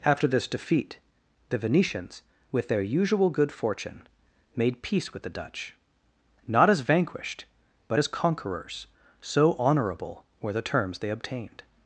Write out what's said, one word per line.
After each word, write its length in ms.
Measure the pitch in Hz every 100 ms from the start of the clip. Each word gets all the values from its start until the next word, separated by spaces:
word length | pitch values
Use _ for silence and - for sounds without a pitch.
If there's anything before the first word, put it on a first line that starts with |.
After 240 | 147 143 143
this 200 | 123 -
defeat, 500 | 127 - 156 - - _ _ _ _ _
the 100 | 117
Venetians, 640 | 110 151 190 95 90 - _ _ _
with 200 | 127 -
their 120 | 110
usual 480 | 98 143 196 208 185
good 220 | 147 143
fortune, 560 | - 113 101 - - - _ _ _ _
made 260 | - 117 120
peace 320 | - 190 -
with 100 | 95
the 60 | 90
Dutch, 460 | 87 78 - - _ _ _ _ _ _ _ -
not 220 | 110 180
as 120 | 180
vanquished, 640 | 120 165 175 - - - - _ _ _ _
but 100 | 113
as 100 | -
conquerors, 840 | - 170 160 101 87 - - - _ _ _
so 320 | - 143 156
honorable 720 | - 123 151 107 87 85 87 _ _
were 100 | 110
the 80 | 104
terms 380 | - 135 95 90
they 100 | 104
obtained. 540 | 110 - 127 104 - _ _